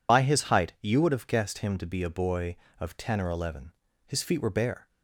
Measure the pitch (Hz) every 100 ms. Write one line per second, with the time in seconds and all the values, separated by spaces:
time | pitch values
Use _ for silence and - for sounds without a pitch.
0 | - 123 131 147 - 107 85 _ 104 123
1 | 170 131 - 117 101 - 107 95 85 92
2 | 87 82 92 90 87 85 _ _ 87 -
3 | - 107 90 85 85 67 73 _ _ _
4 | _ 135 - 165 113 95 120 - _ _